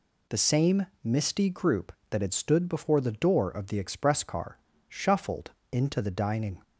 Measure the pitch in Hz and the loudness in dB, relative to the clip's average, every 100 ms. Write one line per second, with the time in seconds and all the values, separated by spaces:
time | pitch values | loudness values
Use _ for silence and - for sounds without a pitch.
0 | _ _ _ 110 - 151 170 196 185 _ | _ _ _ 0 2 4 4 2 -2 _
1 | 113 131 - - 196 180 180 101 - - | -2 0 0 0 0 2 0 0 -4 -18
2 | _ 107 95 - - 156 175 156 - 147 | _ -4 -2 -4 2 2 2 -4 0 2
3 | 127 107 175 175 95 107 98 101 90 - | 2 0 2 2 0 -4 -4 -4 -4 -2
4 | 143 147 - 85 - - _ _ _ - | 0 0 -2 -6 -8 -14 _ _ _ -4
5 | - 196 - 87 - _ _ 120 139 - | 0 0 0 -8 -10 _ _ -2 0 0
6 | 104 92 104 110 107 87 _ | -4 -2 -2 -2 -4 -8 _